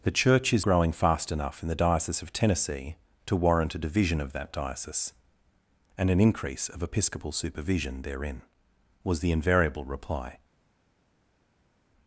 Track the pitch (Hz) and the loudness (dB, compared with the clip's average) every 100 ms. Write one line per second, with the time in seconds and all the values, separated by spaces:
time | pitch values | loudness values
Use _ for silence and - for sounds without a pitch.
0 | 95 90 127 131 127 117 101 87 82 78 | 0 2 4 4 4 2 4 4 4 2
1 | 87 82 - 80 71 - 80 80 85 82 | 2 2 -2 -4 -6 -6 -6 0 2 2
2 | - 82 78 - 110 87 - 69 69 - | 0 -8 -8 -2 0 2 -2 -6 -10 -16
3 | _ _ - 92 85 85 80 80 78 92 | _ _ -4 2 4 4 2 -2 -2 2
4 | 90 80 69 69 - - 67 - - - | 2 0 -4 -8 -8 -6 -6 -8 -10 -8
5 | - _ _ _ _ _ _ _ _ - | -10 _ _ _ _ _ _ _ _ -2
6 | 92 90 110 - 71 67 - - 82 - | 2 6 6 4 -6 -8 -10 -8 -4 -2
7 | - - 78 - 82 - 76 92 69 64 | -2 -6 -8 -6 -6 -6 -2 -2 -2 -8
8 | 65 67 71 71 _ _ _ _ _ _ | -8 -8 -8 -8 _ _ _ _ _ _
9 | 95 82 90 80 85 90 80 73 67 69 | -2 0 2 2 4 4 2 -2 -8 -10
10 | - 73 62 - _ _ _ _ _ _ | -6 -8 -8 -16 _ _ _ _ _ _
11 | _ _ _ _ _ _ _ _ _ _ | _ _ _ _ _ _ _ _ _ _